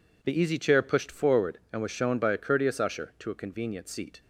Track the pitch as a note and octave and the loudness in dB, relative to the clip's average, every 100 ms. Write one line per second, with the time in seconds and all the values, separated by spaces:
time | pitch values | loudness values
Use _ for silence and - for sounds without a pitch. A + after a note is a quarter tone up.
0 | _ _ - D3 E3+ D3+ - C#3 - C#3 | _ _ -4 0 0 0 4 4 4 -2
1 | - - D3 B2+ F2+ - _ A2+ G#2+ - | -2 0 4 4 2 -6 _ -6 -6 -2
2 | B2 B2 A2 G2+ - C#3 C3+ - G#2 - | -2 2 0 -2 0 0 0 0 -4 -4
3 | D2+ _ A2+ - G2+ G#2 A#2 F#2+ - - | -12 _ -10 -8 -8 -6 -6 -8 -10 -10
4 | F2 - | -10 -12